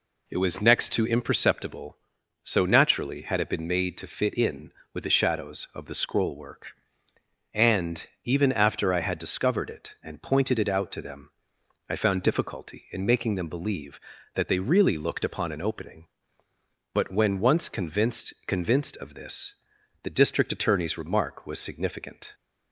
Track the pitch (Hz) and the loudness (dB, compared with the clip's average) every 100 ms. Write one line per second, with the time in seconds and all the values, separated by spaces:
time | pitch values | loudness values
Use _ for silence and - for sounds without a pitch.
0 | _ _ _ 92 92 - 110 120 - - | _ _ _ 0 0 4 4 6 2 0
1 | 110 117 - 123 - - 76 73 73 - | 2 0 0 2 2 2 -6 -8 -12 -14
2 | _ _ _ _ - 104 92 123 147 - | _ _ _ _ -2 0 6 6 6 0
3 | 73 73 - 92 82 85 82 90 92 87 | -2 -6 -4 -2 0 -2 0 0 -2 -4
4 | - - 104 - 110 71 - _ - 90 | -12 -2 -2 2 0 -2 -14 _ -10 -8
5 | - - 92 80 73 76 - - 73 73 | 0 2 2 0 -4 -6 -6 -10 -8 -6
6 | - 107 90 71 69 - - - _ _ | -2 0 0 -4 -12 -14 -18 -20 _ _
7 | _ _ _ _ _ 107 117 107 85 85 | _ _ _ _ _ 2 4 4 0 -6
8 | - _ 120 139 139 117 107 - 95 90 | -12 _ -2 2 4 4 2 4 2 2
9 | 90 82 82 - 127 113 73 71 - - | 0 -2 -2 0 0 0 -4 -8 -16 -14
10 | 78 78 - 135 131 113 101 95 98 - | -12 -12 0 0 2 0 2 0 -2 -8
11 | 71 71 69 _ _ _ _ _ _ 80 | -8 -12 -16 _ _ _ _ _ _ 0
12 | 107 95 - - - 67 - - - 95 | 2 2 2 0 -4 -8 -12 -16 -10 -4
13 | 98 123 117 98 82 85 95 90 71 - | 0 0 0 -2 -4 -4 -4 -4 -6 -16
14 | - - - - 87 95 101 185 170 80 | -20 -20 -6 -4 0 0 4 4 4 2
15 | 82 - 95 - 85 76 95 - - 82 | -2 -2 -4 -2 -4 -2 -4 -4 -14 -16
16 | 82 _ _ _ _ _ _ _ _ 104 | -20 _ _ _ _ _ _ _ _ -2
17 | 95 95 107 98 113 165 - - 85 87 | 0 2 2 4 4 4 0 -4 -2 0
18 | 117 - - - - 92 87 135 143 - | 0 0 -6 -10 -4 -2 2 0 0 -8
19 | 73 73 73 - - - _ _ _ _ | -12 -12 -8 -6 -6 -12 _ _ _ _
20 | - 80 135 - 131 - - 95 82 - | -6 2 2 2 -2 0 2 2 0 -4
21 | 80 104 71 - - 76 - 76 92 - | 0 0 0 -6 -6 -4 -4 -2 -4 -4
22 | - - - - _ _ _ | -14 -14 -16 -16 _ _ _